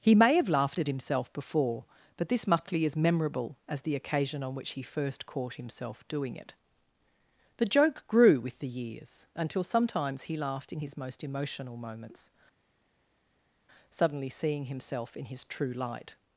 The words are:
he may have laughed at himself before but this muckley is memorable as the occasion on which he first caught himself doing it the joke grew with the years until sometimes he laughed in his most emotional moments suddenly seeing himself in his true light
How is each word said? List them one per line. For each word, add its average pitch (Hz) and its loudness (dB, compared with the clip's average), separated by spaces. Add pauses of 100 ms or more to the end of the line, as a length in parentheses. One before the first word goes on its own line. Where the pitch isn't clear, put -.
he 220 8
may 226 8
have 302 4
laughed 139 2
at 147 0
himself 135 -2
before 131 -2 (320)
but 165 -2
this 240 0
muckley 165 2
is 151 0
memorable 156 2 (100)
as 147 -4
the 151 -2
occasion 143 -2
on 131 -6
which - -8
he 135 -8
first 139 -6
caught 127 -6
himself 120 -10
doing 139 -4
it - -14 (1000)
the 226 2
joke 285 4
grew 220 8
with 120 -6
the 143 -6
years 120 -8
until 170 -2
sometimes 170 0
he 156 -4
laughed 139 -4
in 156 -6
his 147 -8
most 131 -8
emotional 139 -6
moments 113 -12 (1600)
suddenly 147 -2
seeing 147 -4
himself 127 -8
in 139 -10
his - -12
true - -4
light 120 -8 (220)